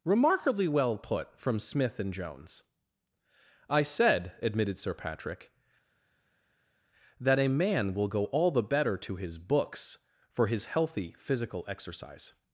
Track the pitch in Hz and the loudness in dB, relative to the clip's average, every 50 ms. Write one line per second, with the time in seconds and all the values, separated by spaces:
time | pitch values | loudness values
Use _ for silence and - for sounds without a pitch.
0 | _ 160 196 233 262 311 381 359 - 285 226 202 196 165 147 143 131 123 110 104 | _ 2 4 4 6 4 4 4 2 0 2 2 2 2 4 4 4 2 0 -2
1 | - - 113 85 73 - _ _ - 135 117 107 - - - 147 135 113 - - | -2 -2 -2 -2 -2 -6 _ _ -2 0 0 0 -2 -2 0 0 0 0 0 -2
2 | 98 98 90 92 90 80 71 65 78 - - - _ _ _ _ _ _ _ _ | -4 -4 -4 -4 -6 -8 -10 -12 -14 -14 -14 -14 _ _ _ _ _ _ _ _
3 | _ _ _ _ _ _ _ _ _ _ _ _ _ - 139 151 147 - - - | _ _ _ _ _ _ _ _ _ _ _ _ _ 0 2 2 2 0 0 2
4 | 233 226 135 90 87 92 - - - 117 104 110 107 101 95 - - 98 87 - | 4 4 4 2 -2 -6 -10 -4 -4 -2 0 2 0 0 0 -4 -4 -6 -6 -4
5 | - 80 80 - - 82 87 _ - _ _ _ _ _ _ _ _ _ _ _ | -6 -8 -8 -6 -8 -8 -8 _ -14 _ _ _ _ _ _ _ _ _ _ _
6 | _ _ _ _ _ _ _ _ _ _ _ _ _ _ _ _ _ _ _ _ | _ _ _ _ _ _ _ _ _ _ _ _ _ _ _ _ _ _ _ _
7 | _ _ _ _ 127 131 135 139 135 135 131 143 175 208 202 135 101 98 92 101 | _ _ _ _ 2 4 4 6 4 4 4 2 2 2 2 2 0 0 2 0
8 | 104 101 104 104 101 - - 151 170 180 151 127 104 - 139 147 147 123 98 90 | 0 2 2 0 0 2 2 2 2 4 4 2 2 2 0 0 2 0 -2 -4
9 | - - 95 87 95 85 82 82 87 98 143 143 98 - - - - - - - | -4 -8 -6 -6 -6 -8 -8 -10 -2 0 2 2 2 0 -6 -8 -8 -8 -8 -12
10 | _ _ _ _ _ _ _ - 117 101 117 104 - - - 160 165 151 - - | _ _ _ _ _ _ _ 0 0 2 0 -4 -4 -2 -2 -2 -2 0 -2 -6
11 | 92 82 - _ - - 139 120 117 - - 90 - - 98 - - 90 85 - | -6 -6 -10 _ -4 -4 -2 -2 -2 -4 -6 -8 -6 -8 -10 -8 -10 -10 -10 -12
12 | - 73 71 - - - _ _ _ _ | -12 -12 -14 -14 -14 -16 _ _ _ _